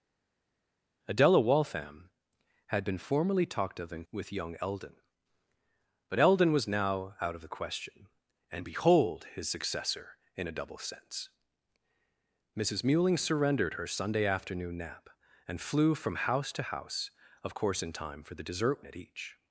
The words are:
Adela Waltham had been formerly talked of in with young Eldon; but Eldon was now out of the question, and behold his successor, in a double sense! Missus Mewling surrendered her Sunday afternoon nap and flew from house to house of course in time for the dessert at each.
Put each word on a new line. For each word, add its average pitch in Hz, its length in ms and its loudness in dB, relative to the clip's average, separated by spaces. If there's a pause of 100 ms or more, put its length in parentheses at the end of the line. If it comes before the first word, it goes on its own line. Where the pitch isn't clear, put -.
(1080)
Adela 143 320 8
Waltham 90 720 2 (560)
had 101 160 0
been 95 160 -2
formerly 180 480 2
talked - 320 -4
of 85 120 -8
in 82 220 -8
with 98 180 -6
young 85 300 -4
Eldon; 95 340 -6 (1120)
but 107 120 2
Eldon 175 320 6
was 131 160 2
now 98 500 -2
out 85 160 -2
of 85 60 -12
the 82 80 -14
question, - 580 -10 (420)
and 90 140 -8
behold 92 600 4 (100)
his 85 140 -6
successor, - 680 -6 (200)
in 90 100 -6
a 80 100 -6
double 76 200 -8
sense! - 540 -12 (1200)
Missus 104 260 -2
Mewling 165 380 4
surrendered 143 540 2
her 85 140 -6
Sunday 107 380 0
afternoon 90 520 -2
nap 85 320 -10 (400)
and 90 100 -6
flew 151 360 2
from 98 200 -4
house 135 380 -2
to 135 100 -6
house - 480 -8 (320)
of 95 100 -6
course 98 300 0
in 85 80 -6
time 76 320 -10
for - 120 -14
the 82 80 -10
dessert 107 420 -2
at - 120 -14
each. - 400 -14 (120)